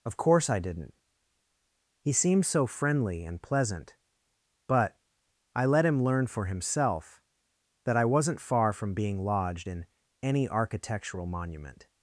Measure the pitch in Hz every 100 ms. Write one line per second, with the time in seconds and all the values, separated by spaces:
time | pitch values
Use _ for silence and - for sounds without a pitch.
0 | 113 - 160 165 156 104 90 85 71 _
1 | _ _ _ _ _ _ _ _ _ _
2 | 147 131 175 190 180 165 127 - 143 147
3 | 107 85 82 87 - 139 117 87 73 _
4 | _ _ _ _ _ _ - 127 104 _
5 | _ _ _ _ _ 120 131 151 165 139
6 | 127 131 127 - 95 95 - 151 135 80
7 | - - _ _ _ _ _ _ - 117
8 | 117 143 156 139 - 123 110 101 104 98
9 | 104 98 98 101 92 87 95 87 85 _
10 | _ _ 135 139 127 110 113 107 - 107
11 | - 95 87 87 87 78 71 - - _